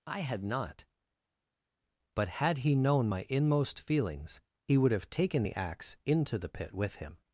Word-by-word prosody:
I 200 Hz, -, -5 dB
had 125 Hz, -, -4 dB
not; 125 Hz, +6 st, -4 dB, 1.3 s
but 105 Hz, -2 st, 0 dB
had 150 Hz, -, +1 dB
he 145 Hz, +1 st, +3 dB
known 135 Hz, -4 st, +4 dB
my 95 Hz, -2 st, -2 dB
inmost 145 Hz, 0 st, +2 dB
feelings 80 Hz, -, -2 dB, 0.2 s
he 140 Hz, -, +5 dB
would 130 Hz, -2 st, +5 dB
have 95 Hz, -5 st, -1 dB
taken 165 Hz, -, +1 dB
the 100 Hz, -3 st, -2 dB
axe 95 Hz, -4 st, -5 dB
into 145 Hz, -5 st, +2 dB
the 90 Hz, -, -8 dB
pit -, -, -10 dB
with 100 Hz, +1 st, -3 dB
him. -, -, -13 dB
130 Hz, 170 wpm, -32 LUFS, 100-145 Hz, 1.3 s, he